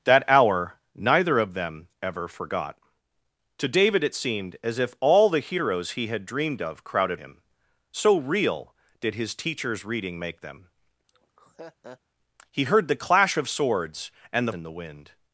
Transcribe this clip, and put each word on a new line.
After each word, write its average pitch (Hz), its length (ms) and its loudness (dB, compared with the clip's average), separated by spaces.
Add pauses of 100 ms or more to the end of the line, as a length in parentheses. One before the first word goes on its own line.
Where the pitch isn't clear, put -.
That 127 220 8
hour 101 500 4 (180)
neither 143 440 2
of 101 140 0
them 85 340 -8 (160)
ever 87 240 -6
forgot. 80 500 -8 (800)
To 143 80 -2
David 190 360 2
it 147 120 -2
seemed 101 480 -6
as 117 160 -4
if 123 200 -2
all 196 300 6
the 160 100 2
heroes 120 520 -4
he 120 160 -6
had 104 180 -6
dreamed 135 360 -6
of 80 220 -8
crowded 92 380 -2
him, 71 240 -20 (500)
so 208 280 2
real 131 560 -2 (260)
did 110 140 -2
his 110 200 -6
teacher's 123 500 -6
reading 98 340 -6
make 85 240 -10
them. 76 260 -18 (1800)
He 139 140 -2
heard 170 240 2
the 143 80 0
clash 185 400 2
of 143 120 -2
swords 95 640 -4 (220)
and 120 160 0
the 110 40 -2
in 85 100 -10
the 80 80 -12
wind. 78 400 -14 (240)